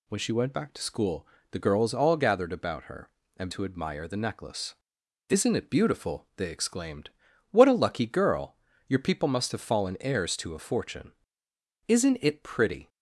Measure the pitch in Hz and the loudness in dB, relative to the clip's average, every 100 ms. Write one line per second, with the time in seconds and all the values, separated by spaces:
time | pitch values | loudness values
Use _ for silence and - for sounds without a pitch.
0 | _ 104 - 113 131 - - - - - | _ -6 -2 0 0 -4 -8 -8 -8 0
1 | 101 - _ _ _ 95 104 101 113 123 | 0 -2 _ _ _ -2 2 4 2 2
2 | 147 165 127 98 85 87 87 73 - - | 2 4 2 2 -2 -4 -6 -6 -10 -18
3 | - _ _ _ 92 - 95 87 78 73 | -18 _ _ _ -8 -6 -6 -4 -6 -6
4 | 82 98 110 - 65 - - - _ _ | -8 -4 -6 -6 -14 -10 -12 -14 _ _
5 | _ _ _ 196 247 185 - 143 220 123 | _ _ _ 2 2 0 2 2 2 0
6 | - - _ - 90 - - 95 82 76 | -4 -8 _ -8 -6 -4 -6 -6 -10 -10
7 | - _ _ _ _ 208 269 240 104 - | -16 _ _ _ _ 8 8 8 2 2
8 | 113 175 190 76 69 _ _ _ _ 131 | -2 2 0 0 -4 _ _ _ _ 0
9 | - 180 156 127 - 110 - 110 92 92 | 0 0 0 0 -2 -6 -2 0 0 -4
10 | 131 131 85 - 87 78 - 123 - - | -2 -2 -2 -6 -8 -12 -4 -4 -4 -12
11 | - _ _ _ _ _ _ _ - 233 | -16 _ _ _ _ _ _ _ 2 4
12 | 269 254 147 - - - 107 69 - _ | 4 2 0 -2 -10 0 0 0 -12 _